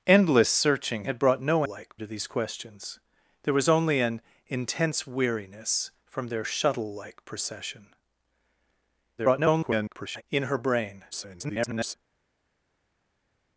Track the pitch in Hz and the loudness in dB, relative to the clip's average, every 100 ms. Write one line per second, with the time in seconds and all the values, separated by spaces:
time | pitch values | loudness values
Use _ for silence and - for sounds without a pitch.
0 | - 196 175 127 107 - 151 135 - 110 | 8 6 8 6 6 4 2 0 -2 -6
1 | 107 123 135 131 135 165 139 98 - - | -6 2 2 2 0 0 0 -6 -16 -14
2 | 107 110 - 123 110 - 110 101 - - | -10 -8 -6 -4 -4 -8 -14 -14 -16 -16
3 | _ _ _ _ - 139 135 160 165 139 | _ _ _ _ 0 2 4 4 4 2
4 | 120 117 _ _ _ 127 123 - 165 151 | 2 -2 _ _ _ -6 -4 -2 -2 -2
5 | - 127 127 113 98 104 117 - - _ | -6 -2 0 0 -6 -10 -6 -6 -6 _
6 | _ - 123 113 107 - 151 127 107 101 | _ -8 -4 -4 -4 0 0 0 -6 -8
7 | 101 - - 107 - 104 - 117 101 _ | -14 -18 -12 -8 -8 -8 -12 -14 -20 _
8 | _ _ _ _ _ _ _ _ _ _ | _ _ _ _ _ _ _ _ _ _
9 | _ - 120 131 156 160 160 110 107 - | _ 0 2 4 4 2 2 0 -2 -8
10 | 98 - _ 143 131 135 131 123 104 98 | -12 -12 _ -2 0 -2 0 0 -2 -10
11 | - - 101 90 147 113 120 113 - - | -14 -14 -14 -8 -6 -2 -2 -2 -6 -8
12 | _ _ _ _ _ _ _ _ _ _ | _ _ _ _ _ _ _ _ _ _
13 | _ _ _ _ _ | _ _ _ _ _